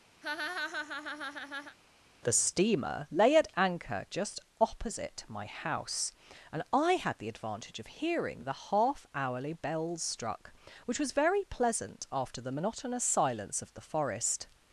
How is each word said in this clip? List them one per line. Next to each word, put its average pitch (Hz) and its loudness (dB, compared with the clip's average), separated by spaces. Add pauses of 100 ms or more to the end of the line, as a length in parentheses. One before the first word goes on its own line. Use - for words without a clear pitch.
(2250)
The 117 2
steamer 151 2
lay 226 8
at 302 6
anchor 175 0
just - -4 (180)
opposite - -2
my 104 -8
house, - -4 (440)
and 160 -2
I 330 6
had 190 0
the 104 -6
advantage - -8
of - -14
hearing 285 -2
the 135 -4
half 233 0
hourly 131 -2
bells 165 -2
struck, - -6 (320)
which 247 0
was 269 0
very 359 4
pleasant - -2
after 127 -2
the 127 -6
monotonous 226 -2
silence 120 2
of - -14
the - -14
forest. - 0 (240)